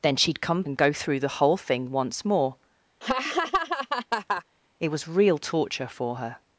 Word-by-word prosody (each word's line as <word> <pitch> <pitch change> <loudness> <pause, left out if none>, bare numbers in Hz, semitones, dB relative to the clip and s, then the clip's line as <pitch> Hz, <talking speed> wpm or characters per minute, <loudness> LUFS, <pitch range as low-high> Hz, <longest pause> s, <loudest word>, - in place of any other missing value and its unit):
Then 150 -3 +3
she'd 155 +3 +4
come 170 +2 +1
and 140 -1 -6
go 145 0 +5
through 145 -2 -1
the 140 0 -2
whole 145 +5 +5
thing 125 -8 -2
once 135 - -2
more. 135 -11 +2 2.2
It 165 - 0
was 155 0 -4
real 185 -1 +5
torture 150 -4 -2
for 120 +1 -5
her. 115 -2 -8
140 Hz, 155 wpm, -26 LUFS, 130-165 Hz, 2.2 s, go